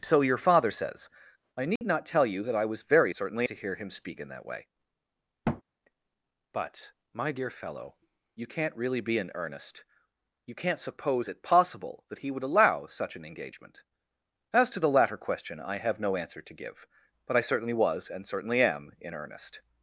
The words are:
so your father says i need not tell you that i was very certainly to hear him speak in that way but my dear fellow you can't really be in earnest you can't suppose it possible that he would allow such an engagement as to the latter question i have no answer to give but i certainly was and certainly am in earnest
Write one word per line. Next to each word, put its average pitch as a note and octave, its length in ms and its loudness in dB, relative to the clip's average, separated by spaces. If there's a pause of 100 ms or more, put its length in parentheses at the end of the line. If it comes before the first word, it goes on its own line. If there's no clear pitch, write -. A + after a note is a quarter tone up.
so D3 180 6
your C3 180 2
father D#3 320 6
says - 400 -6 (440)
i B2+ 100 -4
need A3 200 -2
not E3+ 220 0
tell D3+ 180 6
you G2 180 -2
that A#2 120 -2
i G#2+ 100 2
was A2 160 -4
very C#3 340 6
certainly A2+ 340 -2
to A2+ 120 -2
hear F#2+ 200 -4
him G2+ 140 -10
speak E2+ 300 -8
in C#2+ 80 -10
that C2 180 -14
way A#1+ 220 -10 (1900)
but - 380 -6 (220)
my B2+ 180 -4
dear B2+ 180 -4
fellow C#2+ 480 -10 (380)
you A#2 100 -8
can't D#3 320 -4
really B2 240 -2
be A2+ 160 0
in F#2+ 160 -2
earnest D#2 520 -10 (600)
you A#2+ 80 -14
can't E3+ 260 -4
suppose B2+ 500 -2
it F2+ 120 -10
possible - 680 4
that - 100 -10
he C#3 100 -6
would C3 140 -6
allow C3+ 420 4
such - 300 -6
an E2 100 -14
engagement D2+ 560 -14 (720)
as A#3+ 160 4
to G3 100 -6
the D3+ 160 4
latter A#2+ 220 6
question - 420 -6
i F#2 200 -6
have G#2+ 200 -2
no G2+ 160 0
answer E2+ 280 -6
to - 180 -18
give - 260 -12 (380)
but B2 100 -4
i A#2+ 60 6
certainly A#2 320 0
was F2+ 380 2
and F#2+ 160 -10
certainly A2 340 0
am D2+ 300 2 (100)
in E2+ 140 -10
earnest - 480 -12 (200)